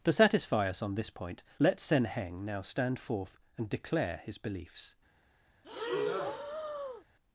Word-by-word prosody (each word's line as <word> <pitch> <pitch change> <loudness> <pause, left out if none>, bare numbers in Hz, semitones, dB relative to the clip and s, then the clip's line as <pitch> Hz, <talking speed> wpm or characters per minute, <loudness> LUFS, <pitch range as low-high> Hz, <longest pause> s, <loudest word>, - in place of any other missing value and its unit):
To 165 - +6
satisfy 200 - +6
us 95 +2 -3
on 100 -3 -2
this 110 +1 -3
point 90 -1 -9 0.2
let - - +6
Sen 120 - +5
Heng 95 -5 -5
now 100 -1 -4
stand 125 +6 -1
forth 95 -5 -5 0.2
and 115 -3 -4
declare - - -1
his - - -8
beliefs. - - -8
105 Hz, 130 wpm, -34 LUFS, 95-125 Hz, 0.2 s, To